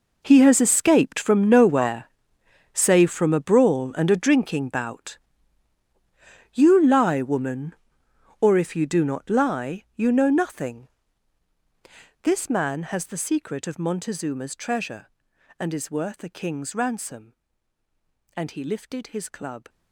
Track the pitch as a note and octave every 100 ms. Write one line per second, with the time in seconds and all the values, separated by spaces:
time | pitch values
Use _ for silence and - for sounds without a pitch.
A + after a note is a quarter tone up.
0 | _ _ - C4+ C4+ B3 A#3 - - D4
1 | - - - G#3 G3+ A#3+ A3+ C#3 B2 A#2
2 | - _ _ _ _ _ _ - - F3+
3 | F3 - E3 D#3 D3 A3+ B3 C3 C3 -
4 | D#3+ G3 C4 C#4+ - D3+ C3 C3 A#2 -
5 | - - _ _ _ _ _ _ _ _
6 | _ _ _ _ _ - D#4 F#4+ C#4+ C4+
7 | G#3 C#3 C3 C#3 C3 B2+ D3 _ _ _
8 | _ _ _ _ G#3+ F#3 E3+ F3 D3 F3
9 | D3 C3+ - A3+ C#4 C#3 B2 F#3 _ -
10 | A#3 B3 C#4 C#4+ F4+ - C3 A#2 B2 _
11 | _ _ _ _ _ _ _ _ _ -
12 | _ _ D#4 F#4+ - A3 C#3+ C#3 E3+ F#3+
13 | - F#3+ - D#4 - C#3 - D#3+ E3 F3+
14 | A#3 F3+ D#3+ C3 C3+ - - A#3+ - A2
15 | _ _ _ _ _ _ F3 D#3+ - D3+
16 | F3+ G3+ F3 - F3+ D3 C#3 G3+ B3 A3
17 | - A#2+ A2 _ _ _ _ _ _ _
18 | _ _ _ - D#3+ - C#3 G#3+ - B3+
19 | A3+ A3 - - C#3+ A#2+ _ _ _